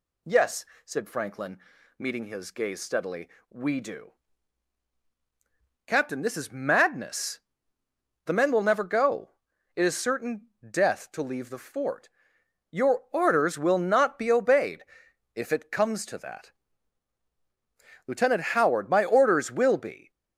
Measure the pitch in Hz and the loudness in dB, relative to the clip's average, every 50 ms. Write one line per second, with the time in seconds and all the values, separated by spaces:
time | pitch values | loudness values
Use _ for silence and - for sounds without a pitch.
0 | _ _ _ _ _ 160 202 240 147 - - - - _ - _ _ - - 147 | _ _ _ _ _ 2 4 4 4 4 -2 -12 -12 _ -20 _ _ -6 -6 -6
1 | 110 - - 123 107 101 - - 104 95 95 92 _ _ _ _ _ _ _ _ | -6 -4 -6 -6 -6 -6 -8 -10 -10 -10 -10 -16 _ _ _ _ _ _ _ _
2 | 127 131 123 120 113 104 110 98 90 - _ - 113 104 95 90 - - - 113 | -8 -6 -6 -6 -8 -8 -10 -12 -12 -12 _ -6 -6 -6 -6 -8 -8 -4 -4 -4
3 | 95 95 90 85 82 _ _ _ _ _ - 123 123 147 143 131 113 - 95 67 | -4 -4 -8 -10 -12 _ _ _ _ _ -14 -6 -4 -4 -4 -4 -6 -10 -12 -14
4 | - - _ _ _ _ _ _ _ _ _ _ _ _ _ _ _ _ _ _ | -16 -20 _ _ _ _ _ _ _ _ _ _ _ _ _ _ _ _ _ _
5 | _ _ _ _ _ _ _ _ _ _ _ _ _ _ _ _ _ - 220 269 | _ _ _ _ _ _ _ _ _ _ _ _ _ _ _ _ _ 0 0 0
6 | 294 285 147 131 160 233 - 170 135 - 127 131 131 139 160 - - 370 262 139 | 0 0 -6 -6 -4 -6 -6 -6 -10 -10 -12 -6 0 2 4 4 4 2 0 -6
7 | 101 - - - - - - - _ _ _ _ _ _ _ _ _ _ _ _ | -10 -10 -8 -8 -8 -8 -10 -12 _ _ _ _ _ _ _ _ _ _ _ _
8 | _ _ _ _ _ - 170 208 262 294 254 220 202 214 214 208 202 180 - 220 | _ _ _ _ _ -2 0 2 2 2 2 2 2 2 0 0 -2 -2 0 2
9 | 269 - - 65 - _ _ _ _ _ _ _ _ _ _ 165 175 180 160 - | 2 2 0 -2 -8 _ _ _ _ _ _ _ _ _ _ 0 0 0 0 -2
10 | - 247 262 262 233 240 233 208 - _ _ _ - 113 - 170 196 175 104 - | -2 -2 -2 -2 -4 -8 -8 -8 -12 _ _ _ -20 -6 0 2 2 2 0 -2
11 | - _ - 160 147 127 131 127 123 120 127 127 - - _ 277 285 - - - | -8 _ -8 -8 -6 -6 -6 -8 -8 -10 -14 -16 -16 -10 _ -4 -4 -4 -6 -8
12 | _ _ _ _ _ _ _ _ _ _ _ _ _ _ - 175 254 277 247 - | _ _ _ _ _ _ _ _ _ _ _ _ _ _ -4 0 2 2 2 0
13 | _ _ - 320 359 339 190 151 143 175 165 147 147 175 185 180 175 180 202 247 | _ _ -2 2 2 4 4 4 2 0 -2 -2 2 2 2 2 2 2 2 2
14 | 285 262 277 - 226 233 233 240 202 240 262 285 - 101 82 - - _ - - | 2 2 -2 -6 0 2 2 2 4 4 4 4 4 0 -6 -12 -18 _ -20 -20
15 | _ _ _ _ _ _ _ 117 117 - 156 156 - _ - - 214 226 220 190 | _ _ _ _ _ _ _ -8 -2 -2 -2 -4 -4 _ 0 0 0 0 0 -8
16 | - - - 92 - 65 55 - - - _ _ _ _ _ _ _ _ _ _ | -8 -10 -12 -12 -12 -12 -14 -14 -18 -20 _ _ _ _ _ _ _ _ _ _
17 | _ _ _ _ _ _ _ _ _ _ _ _ _ _ _ _ _ - - - | _ _ _ _ _ _ _ _ _ _ _ _ _ _ _ _ _ -20 -20 -18
18 | _ - 127 - 247 254 247 180 160 - - 233 233 175 123 107 101 117 170 202 | _ -10 0 0 2 2 2 2 0 -2 2 4 4 4 4 2 0 2 2 2
19 | 208 170 214 262 277 233 180 151 131 - 120 151 247 269 220 139 - 95 62 - | 4 6 6 6 6 6 4 2 2 -2 0 2 4 4 4 2 -2 -12 -14 -14
20 | - _ _ _ _ _ _ | -20 _ _ _ _ _ _